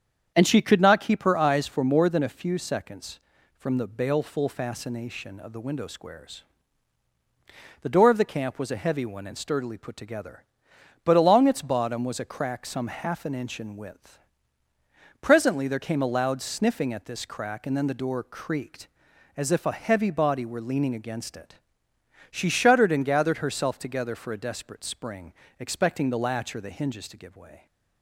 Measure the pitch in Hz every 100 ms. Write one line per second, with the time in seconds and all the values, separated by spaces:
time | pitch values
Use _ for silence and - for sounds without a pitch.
0 | _ _ _ 226 - 220 - 202 196 208
1 | - 214 190 175 151 143 139 - 131 143
2 | 175 165 135 - 175 180 - 120 - 101
3 | - - _ _ _ _ 135 127 104 110
4 | 127 151 - - 143 - 123 117 131 120
5 | 117 - - 98 113 113 123 143 - -
6 | 87 82 71 - _ _ _ _ _ _
7 | _ _ _ _ - - - - 135 165
8 | 233 220 202 151 131 - 131 110 170 147
9 | 117 98 98 104 - 143 123 107 - -
10 | 107 110 98 - _ _ _ - - _
11 | - 170 170 220 269 262 135 123 117 117
12 | 123 120 123 - 131 123 - 135 117 -
13 | 170 170 156 131 123 - 110 104 101 -
14 | - _ _ _ _ _ _ _ _ _
15 | - _ - 311 294 147 135 135 - 151
16 | 131 123 131 131 - - 214 - 135 107
17 | - 120 - - 104 107 139 139 143 127
18 | 131 127 - - - 156 113 - - _
19 | _ _ _ - 143 170 147 - - 220
20 | 208 156 151 135 117 117 113 135 139 117
21 | 113 113 - 80 - - _ _ _ _
22 | _ _ - - 180 - 240 254 208 147
23 | 139 143 156 160 147 - 139 - 131 131
24 | 120 113 - 107 120 110 - 104 - -
25 | 123 98 85 _ - _ 123 - 175 -
26 | 135 120 120 127 107 117 98 95 143 107
27 | - - 90 95 85 76 _ _ _ _